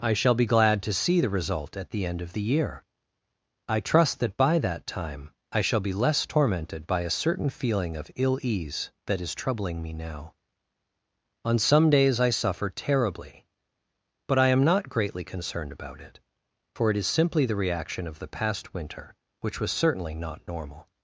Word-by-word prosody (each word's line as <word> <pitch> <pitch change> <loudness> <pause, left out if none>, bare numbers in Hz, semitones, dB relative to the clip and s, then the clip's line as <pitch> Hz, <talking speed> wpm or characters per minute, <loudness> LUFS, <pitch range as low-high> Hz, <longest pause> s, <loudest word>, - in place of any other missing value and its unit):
I 115 -2 +3
shall 125 +4 +4
be 120 0 +2
glad 110 -2 +5
to 105 - -2
see 175 - +3
the 125 - +3
result 95 -4 -3
at 95 -2 -7
the 100 -4 -3
end 85 0 -4
of 85 0 -9
the 105 - -3
year. 135 +7 -1 0.8
I 110 -1 0
trust 160 +3 +4
that 115 -5 -2
by 140 +6 +5
that 90 - -3
time 75 -4 -7 0.2
I - - +2
shall 110 - +2
be 100 -1 -2
less 125 +10 +2
tormented 85 - 0
by 90 -1 0
a 85 - -4
certain 165 - 0
feeling 105 - -2
of 75 - -9
ill 130 +1 +1
ease 95 - -3 0.2
that 95 -3 0
is 90 - -4
troubling 100 -10 -3
me 80 0 -8
now. 80 -1 -10 1.1
On 115 0 +2
some 150 +8 +6
days 135 -4 +5
I 125 0 +4
suffer 100 -3 0
terribly! 125 -2 -2 0.8
but 135 - +1
I 130 0 +6
am 130 +1 +5
not 185 +6 +3
greatly 100 -5 -2
concerned 85 -5 -6
about - - -12
it, - - -18 0.6
for 110 -2 +2
it - - -3
is 100 -2 0
simply 160 -3 +3
the 110 -3 -2
reaction 90 -2 -3
of 80 -1 -10
the - - -9
past 110 -4 -4
winter, 80 -4 -9 0.2
which - - -5
was - - -1
certainly 80 -4 0
not 80 -1 -7
normal. 80 -2 -10
105 Hz, 190 wpm, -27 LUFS, 85-130 Hz, 1.1 s, some